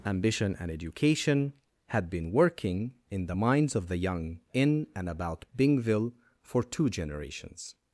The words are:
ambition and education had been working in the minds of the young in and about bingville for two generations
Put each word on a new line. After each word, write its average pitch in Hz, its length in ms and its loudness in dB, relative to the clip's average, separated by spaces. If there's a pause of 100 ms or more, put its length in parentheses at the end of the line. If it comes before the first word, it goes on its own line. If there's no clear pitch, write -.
ambition 101 540 0
and 87 120 -6
education 139 800 0 (340)
had 95 220 -2
been 85 220 -4
working 117 640 2 (160)
in 92 180 -4
the 87 80 -4
minds 127 420 2
of 90 120 0
the 90 100 -2
young 85 420 -4 (140)
in 147 420 2
and 90 140 -4
about 82 360 -6 (100)
bingville 120 580 2 (280)
for - 200 -2
two 143 280 0
generations 73 840 -8 (180)